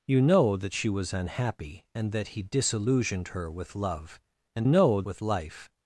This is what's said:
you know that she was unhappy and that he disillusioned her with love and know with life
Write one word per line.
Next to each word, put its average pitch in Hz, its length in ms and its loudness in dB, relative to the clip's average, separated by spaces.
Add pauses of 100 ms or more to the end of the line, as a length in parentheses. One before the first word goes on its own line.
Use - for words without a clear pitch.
you 131 140 4
know 139 360 6
that 98 160 -6
she - 160 -2
was 98 240 -2
unhappy 90 800 -6
and 110 180 -4
that 104 180 -4
he - 120 -6
disillusioned 107 880 0
her 85 220 -6
with 87 240 -10
love 87 440 -6 (360)
and 113 120 0
know 135 380 6
with 95 180 -8
life 95 500 -6 (140)